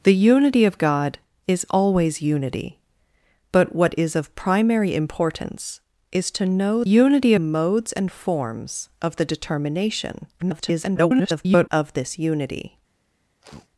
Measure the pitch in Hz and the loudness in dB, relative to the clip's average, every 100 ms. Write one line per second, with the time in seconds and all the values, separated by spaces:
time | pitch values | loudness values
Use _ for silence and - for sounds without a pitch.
0 | - 190 214 262 285 254 214 - 156 143 | 4 6 6 6 4 4 2 2 0 0
1 | 143 - _ _ - 185 - 190 196 185 | -2 -6 _ _ -4 -4 0 0 2 2
2 | 165 151 147 147 131 - 185 - _ _ | 0 -2 -2 -2 -4 -6 -10 -14 _ _
3 | _ _ _ _ _ 185 180 165 170 - | _ _ _ _ _ 2 2 2 0 0
4 | 165 160 147 - - 190 226 226 196 156 | -2 -4 -6 -8 -2 0 2 0 0 -2
5 | 156 - 165 - - - - - _ _ | -4 -2 -4 -4 -12 -12 -14 -16 _ _
6 | _ 185 - - 185 185 196 226 226 214 | _ -6 -6 -4 -2 0 0 -2 4 4
7 | 269 285 254 208 160 156 165 214 226 - | 6 4 4 2 2 0 0 -2 -4 -6
8 | 190 - - 160 120 113 120 - - _ | -6 -4 -4 -4 -4 -8 -12 -14 -16 _
9 | 165 - 151 156 - 151 147 160 214 - | -6 -4 -4 -4 -4 -4 -2 -2 -4 -4
10 | - - - _ 180 156 - 165 196 185 | -10 -12 -18 _ -6 -4 -4 -2 -2 2
11 | 170 254 185 160 185 180 - 160 147 147 | 2 2 0 -2 2 2 4 0 0 -6
12 | 131 - 160 156 135 - - _ _ _ | -6 -4 -4 -2 -4 -8 -12 _ _ _
13 | _ _ _ _ - 73 _ | _ _ _ _ -20 -20 _